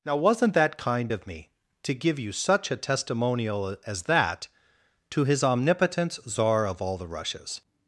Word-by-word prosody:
Now, 145 -1 0
wasn't 215 +7 +4
that 155 -2 +4
kind 120 -1 -2
of 105 -5 -5
me, 80 -4 -14 0.3
to 140 - -1
give 150 +3 0
you 105 -5 -7
such 195 - +2
a - - -1
testimonial 120 -7 -2
as 100 -5 -6
that - - +2 0.6
to 145 - +1
his 145 0 +2
Omnipotence 175 +7 +2
Tsar 110 -1 +2
of 95 0 -6
All 95 0 -3
the 90 -1 -11
Russias?" 85 - -7
125 Hz, 170 wpm, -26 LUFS, 105-155 Hz, 0.6 s, wasn't